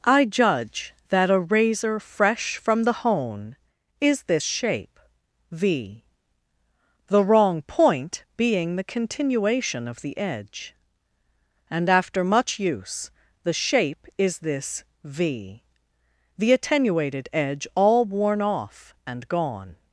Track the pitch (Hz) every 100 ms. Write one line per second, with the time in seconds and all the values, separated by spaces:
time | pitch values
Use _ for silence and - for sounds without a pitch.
0 | - 277 247 220 233 139 110 - - _
1 | _ 190 185 190 170 214 226 220 220 214
2 | - - 208 233 - - - 226 226 226
3 | 240 185 123 104 107 127 _ _ _ _
4 | 285 277 - 160 - - 226 127 87 _
5 | _ _ _ _ _ 165 202 151 101 110
6 | _ _ _ _ _ _ _ _ _ _
7 | _ 202 196 220 202 165 - - 311 147
8 | 151 - _ - 240 196 170 180 190 240
9 | 226 - 285 240 202 254 - 123 120 120
10 | 147 - 196 117 104 - - _ _ _
11 | _ _ _ _ _ _ _ 165 175 185
12 | - 190 180 226 247 - 190 117 92 -
13 | - _ _ _ 175 165 - 262 156 147
14 | - - 190 - 160 139 - - _ _
15 | 151 139 170 123 95 104 _ _ _ _
16 | _ _ _ - 220 254 - 294 247 165
17 | 147 135 131 160 139 139 - - 202 240
18 | 226 196 208 208 208 180 104 - - _
19 | - 123 123 175 156 104 95 80 _